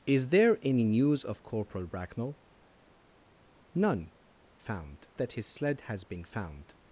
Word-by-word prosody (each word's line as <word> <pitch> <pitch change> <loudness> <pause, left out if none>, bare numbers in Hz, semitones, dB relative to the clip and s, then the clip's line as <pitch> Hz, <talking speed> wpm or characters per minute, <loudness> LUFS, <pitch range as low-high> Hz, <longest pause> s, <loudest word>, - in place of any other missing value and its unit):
Is 135 -2 +4
there 215 +6 +8
any 130 -4 +4
news 130 +6 +4
of 105 - -8
Corporal 105 -4 -5
Bracknell?" 100 - -7 1.4
"None, 135 - +1 0.4
found 70 -4 -10
that - - -3
his - - -3
sled 145 -1 -1
has 100 -4 -5
been 85 -1 -11
found." 80 -8 -10
110 Hz, 130 wpm, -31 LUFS, 90-140 Hz, 1.4 s, there